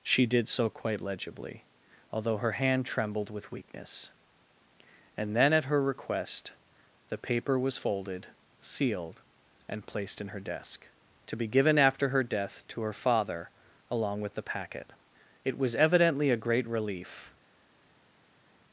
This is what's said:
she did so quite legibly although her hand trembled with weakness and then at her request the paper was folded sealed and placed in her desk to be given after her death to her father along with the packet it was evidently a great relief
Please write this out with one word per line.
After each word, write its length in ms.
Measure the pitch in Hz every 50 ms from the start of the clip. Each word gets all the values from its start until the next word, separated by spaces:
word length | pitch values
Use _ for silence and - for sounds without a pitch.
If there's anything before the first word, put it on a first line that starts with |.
| _
she 220 | - - - 127
did 240 | 113 123 120 110 -
so 200 | - - 117 110
quite 320 | - - - 113 107 98
legibly 600 | 95 98 98 90 - 85 - - - - - - - _ _ _ _ _ - - _ _
although 260 | - 110 107 117 110
her 140 | 104 120 113
hand 340 | 107 - 135 131 131 131 127
trembled 440 | - - - 110 107 104 107 104 -
with 220 | 107 104 - -
weakness 580 | - - - _ - - - - - - - - _ _ _ _ _ _ _ _ _ _ _ _ _ _ - - - - - _ _
and 180 | - 110 104 104
then 160 | 117 135 147
at 140 | 160 160 135
her 160 | 135 147 143
request 680 | 139 135 131 - - - 104 95 92 - - - - - - _ _ _ _ _ _ _ _ _ _ _
the 80 | 110
paper 420 | 104 - - 120 120 - - 135 131
was 160 | 127 135 131
folded 540 | - - 120 101 98 95 101 92 92 107 - - _ _ _ _ _
sealed 600 | - - - - 147 123 107 92 85 82 - - _ _ _ _ _ _ _ _ _ -
and 180 | 107 107 101
placed 340 | - - 107 101 95 - -
in 80 | 104 98
her 120 | - 101
desk 480 | 98 95 85 - - - - - - - _ _ _ _ _ _ _ -
to 80 | -
be 120 | 110 117 110
given 300 | 110 131 135 151 151 151
after 320 | 139 135 - - 143 127
her 120 | 131 135
death 400 | 123 117 113 101 98 98 - - - -
to 140 | - 120
her 100 | 110 107
father 580 | 104 - - 127 120 113 104 98 90 82 85 - _ _ _ - _ _ _ _
along 300 | 120 117 110 101 101 104
with 140 | 104 104 -
the 80 | 110
packet 500 | 104 - - 101 92 - - 62 - - - _ _ _ _ _ - _ _ _ _
it 140 | 135 123 -
was 180 | 135 123 120
evidently 540 | 127 151 160 175 170 170 170 147 139 147 139
a 60 | 123
great 320 | 113 - 117 117 123 120 117
relief 640 | 117 113 107 104 98 90 92 - - - - - - _ _ _ _ _ _ _ _ _ _ _ _ _ _ _ _ _ _ _ _ _ _ _ _ _ _ _